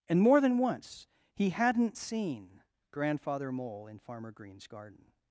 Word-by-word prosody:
And 170 +2 +3
more 270 +7 +8
than 255 -3 +3
once 250 -1 -3 0.3
he 200 -2 0
hadn't 235 +3 +1
seen 130 - -7 0.3
Grandfather 145 -2 -4
Mole 120 -5 -9
in 110 -1 -18
Farmer 115 +1 -14
Green's 100 -2 -19
garden. 105 -3 -19
140 Hz, 145 wpm, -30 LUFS, -, 0.3 s, more